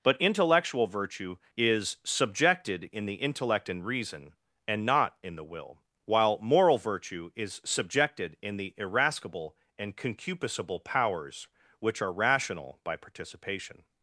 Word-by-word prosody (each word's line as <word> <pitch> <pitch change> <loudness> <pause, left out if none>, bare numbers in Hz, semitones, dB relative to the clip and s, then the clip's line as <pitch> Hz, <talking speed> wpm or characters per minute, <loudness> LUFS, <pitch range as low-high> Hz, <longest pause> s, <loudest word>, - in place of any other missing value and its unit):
But 130 - +5
intellectual 170 - +4
virtue 100 -2 -6 0.2
is 110 -4 +2
subjected 140 - +2
in 105 -1 -6
the 100 0 -5
intellect 130 -4 -1
and 90 0 -6
reason, 105 - -5 0.3
and 105 0 -1
not 130 - +3
in 90 -3 -11
the 80 - -12
will: 80 +2 -14 0.2
while 110 -1 +4
moral 150 +5 +6
virtue 90 -5 -6
is 105 -4 -7
subjected 150 +1 0
in 100 -1 -7
the 95 -2 -7
irascible 80 -1 -1 0.2
and 105 -1 -8
concupiscible 135 - -5
powers - - -1 0.3
which - - -2
are - - -1
rational - - +1
by - - -3
participation. 95 -1 -10
110 Hz, 135 wpm, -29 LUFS, 95-135 Hz, 0.3 s, moral